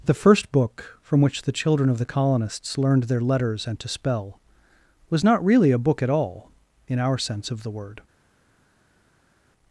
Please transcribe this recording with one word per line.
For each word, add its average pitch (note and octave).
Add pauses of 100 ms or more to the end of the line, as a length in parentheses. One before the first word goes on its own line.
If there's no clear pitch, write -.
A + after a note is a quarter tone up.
The D#3
first -
book -
from C#3+
which C#3
the C3+
children C#3+
of B2
the A#2+
colonists C3+
learned C3+
their A#2+
letters A#2+
and A2
to -
spell, A2 (720)
was D#3
not G#3
really G#3
a B2+
book C3+
at B2
all, A2+ (380)
in B2+
our B2+
sense -
of A2
the A2+
word. G#2 (1700)